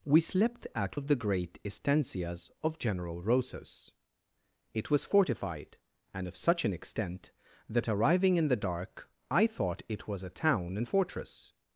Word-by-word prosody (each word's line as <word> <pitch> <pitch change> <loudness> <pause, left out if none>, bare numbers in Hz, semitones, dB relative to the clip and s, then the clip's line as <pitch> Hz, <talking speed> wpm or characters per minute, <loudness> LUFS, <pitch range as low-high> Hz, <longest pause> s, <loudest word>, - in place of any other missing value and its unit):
We 150 +2 +7
slept 210 +8 +1
at - - -2
of 145 -1 -5
the 145 - +5
great 100 -7 -2
estancias 100 - 0
of 160 0 -1
General 90 -5 -3
Rosas. 125 +3 0 0.8
It 110 +6 -4
was 145 - +5
fortified, 115 - +1 0.4
and 95 -1 -4
of 90 - -8
such 170 0 +3
an 105 - +2
extent, 90 +1 -4 0.4
that 120 +1 0
arriving 175 - +4
in 160 -3 +3
the 125 - +5
dark 90 -4 -5 0.2
I 205 +10 +6
thought 95 - -3
it 110 -1 -6
was 100 -3 -4
a 90 - -7
town 95 - +1
and 120 +2 -2
fortress. 195 +5 -1
115 Hz, 160 wpm, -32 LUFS, -, 0.8 s, We